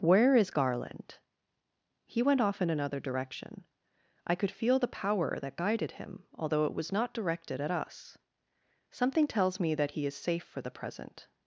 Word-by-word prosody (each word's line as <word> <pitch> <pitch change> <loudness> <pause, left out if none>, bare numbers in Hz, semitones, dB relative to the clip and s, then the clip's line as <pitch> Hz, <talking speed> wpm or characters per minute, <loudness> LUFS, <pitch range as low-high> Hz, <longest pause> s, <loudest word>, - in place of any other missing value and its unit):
"Where 215 +11 +7
is 210 -6 +6
Garland?" 130 -4 -2 0.9
"He 235 - 0
went 275 -1 +5
off 200 -2 +1
in 180 -3 +2
another 145 -2 -1
direction. 130 -1 -6 0.6
I 175 - +2
could 190 +2 0
feel 250 +6 +2
the 245 - -2
power 200 -3 0
that 140 +3 -6
guided 210 +5 -1
him 185 0 -11
although 155 -1 +1
it 150 - 0
was 160 - -4
not 225 +5 0
directed 165 - -3
at 150 - -2
us. 180 - -5 0.8
Something 270 +5 +3
tells 185 -7 +1
me 165 -5 +1
that 145 0 -1
he 145 - 0
is 140 - -3
safe 170 +4 -2
for - - -9
the - - -6
present." - - -11
175 Hz, 180 wpm, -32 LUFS, 150-215 Hz, 0.9 s, Where